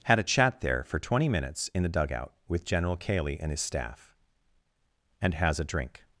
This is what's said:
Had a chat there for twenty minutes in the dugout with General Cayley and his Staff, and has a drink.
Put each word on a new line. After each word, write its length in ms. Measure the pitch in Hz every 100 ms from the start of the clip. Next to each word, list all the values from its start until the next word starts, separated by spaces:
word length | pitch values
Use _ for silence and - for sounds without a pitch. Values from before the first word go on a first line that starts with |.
Had 140 | - 113
a 40 |
chat 380 | 98 - 131 -
there 220 | 69 64
for 160 | - -
twenty 300 | - 123 156
minutes 400 | 92 65 - -
in 80 | 92
the 60 | 87
dugout 440 | 85 73 58 62 _ -
with 180 | 85
General 320 | - 87 87 87
Cayley 420 | - 98 73 71
and 120 | 78
his 100 | 73
Staff, 540 | - 71 58 - - _ _ _ _ _ _ _ _ _ _ _
and 140 | 95
has 240 | 80 85 76
a 40 |
drink. 400 | 73 82 64 - _ _